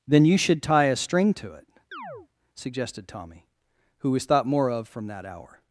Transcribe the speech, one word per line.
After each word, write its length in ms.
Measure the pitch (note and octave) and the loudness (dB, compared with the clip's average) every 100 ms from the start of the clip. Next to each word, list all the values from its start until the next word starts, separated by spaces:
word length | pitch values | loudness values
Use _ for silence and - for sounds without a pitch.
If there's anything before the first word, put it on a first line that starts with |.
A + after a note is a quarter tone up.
| - | 6
"Then 180 | D3 | 6
you 120 | D3+ F#3+ | 6 4
should 260 | - D#3+ | 2 0
tie 220 | - D3+ | 2 2
a 100 | C#3+ | 2
string 380 | B2+ - F3+ G#3 | 0 -2 0 2
to 180 | F#3 G2+ | 0 -8
it," 140 | D2+ _ _ _ C6+ G#5 B4 E4 _ _ | -18 _ _ _ -16 -16 -16 -20 _ _
suggested 520 | - C3 B2 A#2 - G2 | -14 -10 -6 -6 -8 -16
Tommy, 400 | G#2 E2+ E2+ _ _ _ _ _ _ | -16 -16 -20 _ _ _ _ _ _
who 120 | C#3 | -2
was 160 | C3 - | -2 2
thought 200 | D3 B2+ | 2 2
more 240 | C#3+ C3 | 0 0
of 180 | A#2 A2 | -2 -8
from 180 | A#2 G#2 | -12 -12
that 200 | G2+ F#2+ | -12 -14
hour. 340 | F2 - - _ | -16 -18 -20 _